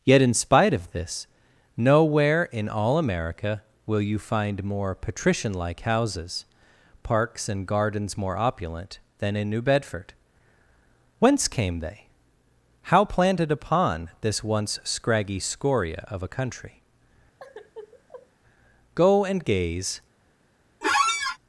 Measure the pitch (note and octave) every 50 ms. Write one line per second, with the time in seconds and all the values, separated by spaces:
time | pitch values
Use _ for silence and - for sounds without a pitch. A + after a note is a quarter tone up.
0 | _ C3+ C3 C#3 C3 B2 A2+ - - - C3+ C#3 F#3+ G#3+ C#3 F#2 F2 - - E2
1 | E2+ - - - - _ _ _ _ _ _ _ _ _ _ - A#2 C3 C#3+ D3+
2 | D#3+ D#3 D3 D3+ D3 D3 D3+ E3 F3 - - A2 G#2 G#2+ G#2 G#2+ G#2 A#2 C#3 E3
3 | E3 A#2 F#2 E2+ E2 E2 E2+ - - G#2 G#2+ G#2 _ _ _ _ _ - G#2+ G#2
4 | G#2 G#2 G#2+ G#2 - - A2+ G#2+ G#2 G#2 G2+ F#2+ G2 G2+ G2+ G2+ G2 F#2+ F#2 -
5 | - - - - - F#3 F3+ - - A2+ F#2+ F2+ E2+ F2 E2+ - - A#2 A2+ A2+
6 | A#2 A2 F#2+ F2+ E2 F2+ - - - _ _ _ _ _ _ _ _ _ - -
7 | _ - A#2+ A2 A#2 A#2 - - - - G#2 G2 F#2+ - G#2 G#2 G#2+ G#2+ G2+ G#2
8 | G#2 G2 - G#2+ G2 F#2+ F2+ F#2+ A2+ B2+ - - F#2 E2 E2 E2 E2 - - -
9 | _ _ _ _ G#2+ G2+ G#2 G#2 G#2 G#2 G#2+ A#2 A#2 C3+ C3+ C#3+ C#3 - - E2+
10 | - - - _ _ _ _ _ _ _ _ _ _ _ _ _ _ _ _ _
11 | _ _ _ _ - B3+ C#4+ C#4 - - - - G#2 F2+ E2+ E2 D#2+ D#2 - -
12 | _ _ _ _ _ _ _ _ _ _ _ _ _ _ _ _ _ - E3 F#3
13 | G#3 - - - F3+ F#3 F#3+ E3+ E3+ D3 D3+ C#3+ - - D#3 F3 F#3 B2+ E2+ D#2+
14 | E2 - - _ - A2 G2+ - - G#2+ G#2+ G#2+ G#2 G2+ - - _ - - -
15 | - A#2+ A2+ G#2+ G2+ G2 G2 F#2 - - - - - C#3 C3+ A#2 F#2 D#2+ D#2+ -
16 | - - G#2+ F#2 F#2 F2+ - - C3 B2 - - - G#2 _ _ _ _ _ _
17 | _ _ _ _ _ _ _ _ C5+ - - G#4 G#4 _ _ A4+ G#4 _ B4 C5+
18 | _ _ - B4 _ _ _ _ _ _ _ _ _ _ _ _ _ _ _ -
19 | E3+ F#3+ G3+ G3+ G3+ F#3 G3 F#3 D#3 - G#2 F#2 F2 E2+ E2 F2+ F#2+ - - -
20 | _ _ _ _ _ _ _ _ _ _ _ _ _ _ _ _ - - C6+ C6+
21 | C6+ C6+ C6+ - - - - _ _